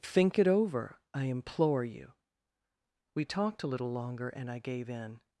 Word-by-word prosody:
Think 185 +1 +4
it 205 -2 +8
over, 200 +2 +3
I 140 -2 -1
implore 130 +1 +2
you!" 115 -3 -12 1.0
We 150 0 -1
talked 210 +4 -1
a - - 0
little 125 -3 -2
longer 125 0 -5
and 125 -2 -8
I 120 - -7
gave 125 -1 -6
in. 115 -1 -9
130 Hz, 165 wpm, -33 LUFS, 120-170 Hz, 1.0 s, it